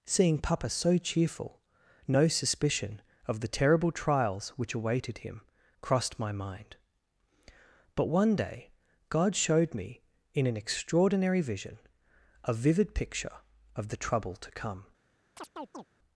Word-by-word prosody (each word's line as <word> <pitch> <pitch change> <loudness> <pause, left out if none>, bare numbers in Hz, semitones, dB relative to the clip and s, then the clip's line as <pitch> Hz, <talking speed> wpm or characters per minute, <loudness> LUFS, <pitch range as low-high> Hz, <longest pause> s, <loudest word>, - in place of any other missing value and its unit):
Seeing 170 -7 +4
Papa 160 -5 -2
so 175 +8 +3
cheerful, 165 -1 -2 0.5
no 135 +4 +6
suspicion 140 -8 0 0.3
of 110 - -3
the 115 - -4
terrible 165 +7 +4
trials 130 -11 0
which 120 -3 -6
awaited 120 0 -3
him - - -12 0.4
crossed 130 -2 0
my 110 -2 -3
mind; 100 +1 -10 1.2
but - - +1
one 205 +6 +4
day 120 - -6 0.4
God 175 +5 +2
showed 160 -1 +3
me, 125 - -10 0.3
in 140 -3 +2
an 120 -3 -1
extraordinary 185 - +2
vision, 110 - -7 0.7
a 125 - -1
vivid 155 - +2
picture - - -5 0.4
of 105 -1 -7
the - - -6
trouble 100 -7 -3
to - - -15
come. 100 -3 -9
135 Hz, 125 wpm, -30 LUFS, 110-165 Hz, 1.2 s, no